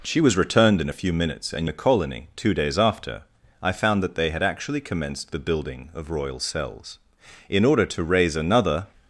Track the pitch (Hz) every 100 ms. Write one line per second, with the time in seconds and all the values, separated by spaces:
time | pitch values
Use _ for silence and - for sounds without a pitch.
0 | - 156 147 95 82 117 110 95 73 -
1 | 92 82 82 58 - 80 82 - 131 120
2 | 73 60 - - 110 80 73 76 110 -
3 | - 53 - _ _ _ 90 95 110 101
4 | 92 - 80 80 95 85 - 143 139 87
5 | 71 71 - 80 69 80 69 64 65 -
6 | 76 78 69 64 - 80 64 52 - -
7 | _ _ - - - 98 120 147 95 -
8 | 82 92 87 76 80 117 90 76 101 _